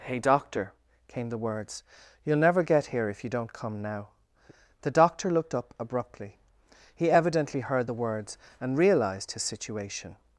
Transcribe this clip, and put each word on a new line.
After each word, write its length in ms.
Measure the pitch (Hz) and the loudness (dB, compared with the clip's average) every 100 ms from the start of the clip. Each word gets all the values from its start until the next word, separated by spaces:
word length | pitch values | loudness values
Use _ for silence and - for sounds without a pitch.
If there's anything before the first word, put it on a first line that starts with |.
"Hey, 140 | - 127 | -6 -2
Doctor!" 560 | 131 139 - 113 95 _ _ _ _ | 4 2 2 -6 -6 _ _ _ _
came 220 | 123 117 | -8 -6
the 80 | 117 | -4
words. 460 | 113 107 104 - _ - - _ | -4 -4 -8 -14 _ -20 -20 _
"You'll 120 | - 151 | -2 4
never 260 | 160 180 | 4 4
get 240 | 160 151 - | 4 2 2
here 200 | 123 107 | -2 -2
if 160 | 101 | -4
you 60 | 120 | -6
don't 240 | 120 113 | -6 -6
come 280 | - 117 107 | -8 -8 -6
now." 280 | 104 104 101 _ _ _ _ - _ _ | -6 -8 -10 _ _ _ _ -20 _ _
The 100 | 147 | 0
Doctor 380 | 147 170 - 196 | 6 6 4 0
looked 240 | 165 160 | 0 0
up 220 | 123 - - | -6 -6 -12
abruptly; 600 | 117 123 - - 101 _ _ _ _ - - | -6 -6 -6 -14 -16 _ _ _ _ -20 -20
he 160 | _ 170 | _ 4
evidently 480 | 170 165 160 143 143 | 6 6 0 0 -4
heard 280 | 117 131 | 0 0
the 80 | 120 | 0
words 440 | 117 117 107 104 - - _ | -2 -4 -4 -8 -16 -20 _
and 160 | 127 135 | -4 2
realized 540 | 190 170 104 95 - | 4 4 2 -2 -10
his 120 | - | -8
situation. 720 | - 110 - 107 101 - 92 92 _ | -8 -8 -8 -8 -8 -10 -14 -18 _